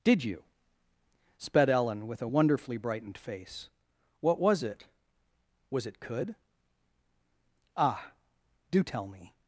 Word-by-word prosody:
"Did 235 -7 +6
you?" 100 -8 -6 0.9
sped 140 -2 +5
Ellen, 115 -4 +1
with 115 +1 -9
a 120 - -3
wonderfully 145 -1 +3
brightened 110 -3 -6
face 95 -1 -11 0.5
"what 170 +2 +3
was 200 -3 +4
it? 105 -3 -7 0.8
was - - -2
it - - -12
could? - - -5 1.4
ah! - - +1 0.6
do 190 +1 +5
tell 100 - -6
me!" 95 -2 -18
120 Hz, 120 wpm, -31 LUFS, 105-155 Hz, 1.4 s, Did